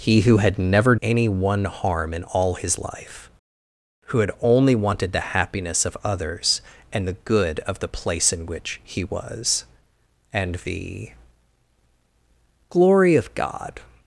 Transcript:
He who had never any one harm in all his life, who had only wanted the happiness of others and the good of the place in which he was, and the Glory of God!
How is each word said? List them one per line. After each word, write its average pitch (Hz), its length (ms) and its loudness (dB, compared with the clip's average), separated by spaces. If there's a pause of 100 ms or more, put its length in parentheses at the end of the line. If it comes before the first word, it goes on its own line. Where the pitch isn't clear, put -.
He 110 200 4
who 110 160 6
had 98 200 2
never 101 440 4
any 117 260 0
one 98 380 0
harm 82 480 -4
in 85 100 -6
all 92 300 0
his - 260 -4
life, - 520 -14 (800)
who 123 100 0
had 104 120 0 (120)
only 127 320 6
wanted 98 380 0
the - 200 -4
happiness 92 540 -2
of 87 180 -6
others 85 560 -2 (320)
and 95 160 -2
the 92 80 -6
good 90 440 0
of - 180 -6
the - 100 -6
place - 420 -2
in 85 140 -8
which 80 400 -10
he - 180 -6
was, - 640 -6 (680)
and 95 220 -2 (100)
the 92 460 -10 (1600)
Glory 185 480 6
of - 200 0
God! - 440 -6 (260)